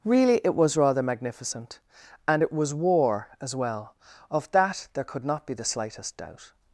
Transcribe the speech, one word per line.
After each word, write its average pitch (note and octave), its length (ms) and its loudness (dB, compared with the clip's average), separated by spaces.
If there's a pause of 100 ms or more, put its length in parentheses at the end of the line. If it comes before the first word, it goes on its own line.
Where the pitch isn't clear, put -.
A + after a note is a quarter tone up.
Really B3 400 4
it - 120 0
was D#3 220 4
rather C3+ 260 2
magnificent, A#2+ 760 -8 (480)
and D#3 160 4
it D#3+ 100 2
was D3+ 220 -2
war D3 540 2 (140)
as B2 140 -8
well; A#2 400 -6 (360)
of D3+ 200 -2
that F#3+ 420 2
there C#3 100 -4
could B2+ 220 -8
not D3 200 -4
be C3+ 80 -8
the A2+ 120 -8
slightest A2 520 -6
doubt. - 360 -16 (200)